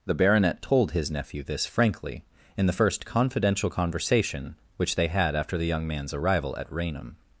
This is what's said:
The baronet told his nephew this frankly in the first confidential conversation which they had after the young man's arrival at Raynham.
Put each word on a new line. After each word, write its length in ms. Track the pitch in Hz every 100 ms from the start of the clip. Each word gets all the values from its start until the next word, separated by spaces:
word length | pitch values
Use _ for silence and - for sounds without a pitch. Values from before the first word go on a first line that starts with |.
The 80 | -
baronet 460 | 78 92 107 92 -
told 300 | - 135 95
his 200 | 87 73
nephew 320 | 76 - 71
this 220 | 69 73
frankly 580 | - - 117 - 71 - _ _ _ -
in 80 |
the 80 | 95
first 320 | 90 107 -
confidential 640 | - 113 127 107 101 98 104
conversation 840 | - 87 85 - 120 - 71 73 - _ -
which 180 | 87
they 120 | - 85
had 280 | 92 82
after 220 | 76 76 87
the 80 |
young 200 | 82 80
man's 280 | 80 76 71
arrival 420 | 73 85 90 69 -
at 140 | -
Raynham. 460 | 80 87 69 58 - _ _